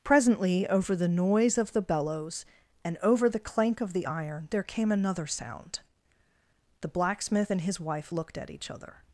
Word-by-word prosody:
Presently, 205 Hz, -9 st, +5 dB
over 195 Hz, 0 st, +2 dB
the 175 Hz, -1 st, 0 dB
noise 200 Hz, +7 st, +4 dB
of 225 Hz, -2 st, 0 dB
the 220 Hz, -, +2 dB
bellows 155 Hz, -2 st, -3 dB, 0.4 s
and 170 Hz, -1 st, -4 dB
over 240 Hz, +3 st, +5 dB
the 225 Hz, -1 st, -3 dB
clank 225 Hz, +2 st, 0 dB
of 205 Hz, -6 st, -3 dB
the 180 Hz, -2 st, -2 dB
iron, 155 Hz, -1 st, -6 dB
there 205 Hz, -3 st, 0 dB
came 220 Hz, +2 st, -1 dB
another 190 Hz, -5 st, 0 dB
sound. -, -, -6 dB, 1.0 s
The -, -, -5 dB
blacksmith 200 Hz, +5 st, 0 dB
and 185 Hz, -4 st, 0 dB
his 185 Hz, -1 st, -3 dB
wife 155 Hz, 0 st, -6 dB
looked 165 Hz, -1 st, -6 dB
at -, -, -9 dB
each -, -, -10 dB
other. -, -, -15 dB
190 Hz, 175 wpm, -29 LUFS, 170-215 Hz, 1.0 s, Presently